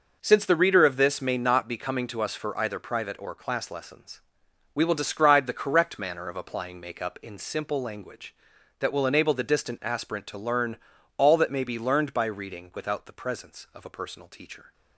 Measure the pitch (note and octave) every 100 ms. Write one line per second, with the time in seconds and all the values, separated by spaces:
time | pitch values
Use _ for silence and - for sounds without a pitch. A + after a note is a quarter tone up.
0 | _ _ - G#3 - E3 F#3+ F#3 D3+ B2+
1 | C#3 - C3 B2+ B2 B2 A2+ A#2 - C3
2 | B2 A#2 G#2 - G#2+ G2+ A2 G2 - A#2
3 | G2+ G2 G2 E2+ - B2 - E2+ - -
4 | - - _ _ _ _ _ - E3 D3+
5 | C#3 - D#3 C#3+ B2+ - C#3 D#3 E3+ -
6 | F#2+ F2 F2 F2+ - G2+ F2+ F2+ F2 -
7 | F2+ - A#2 G2+ - D#3 D3+ C#3+ B2 G#2
8 | - - - _ _ _ _ _ C3 C#3
9 | C3 C#3+ D#3 B2+ A#2+ D3 - A#2 A2+ A#2+
10 | - G#2 - G2+ A2+ A#2+ A#2+ A2 _ _
11 | _ - C#3 D#3+ D#3+ C#3 B2+ A#2 A#2 C#3+
12 | D3 B2+ A2+ G2+ G2 F2+ F2+ G#2 G#2 G#2
13 | - - B2+ A#2+ F2+ - - - - -
14 | F2+ F#2 F2 - F2+ - - _ _